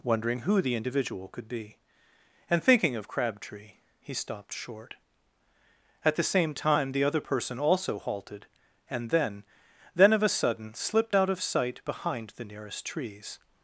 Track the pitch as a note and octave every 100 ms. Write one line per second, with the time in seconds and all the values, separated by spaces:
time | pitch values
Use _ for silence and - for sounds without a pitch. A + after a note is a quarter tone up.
0 | B2 A2+ A2+ B2 B2+ G#3 C3+ A#2 A#2+ C3+
1 | B2 G2 F#2+ - A2 A#2+ G#2+ - _ _
2 | _ _ _ _ _ E3+ - B3 D#3 A#2
3 | G2+ - A#2+ G#2 - G#2 G#2 _ _ _
4 | - C3+ - G#2+ - - - A2 A#2+ -
5 | _ _ _ _ _ _ _ _ _ _
6 | D#3 D3+ D#3+ F#3+ D#3+ C#3+ D#3 D3+ C3+ C3+
7 | C#3 D3+ - C3 - A#2+ D3 F3+ - G#2
8 | - G2+ - G#2 - _ _ _ _ B2
9 | A#2 E3 B2+ G2+ - _ _ _ - -
10 | G3 G#3+ G#3 - B2+ A2+ G#2+ A2 - A3
11 | A3+ G3 F#3+ F#3 - D#3 B2 B2 - -
12 | F3 C3 A2 - A2 G#2 G#2 - - E3
13 | A#2+ G2+ - - _ _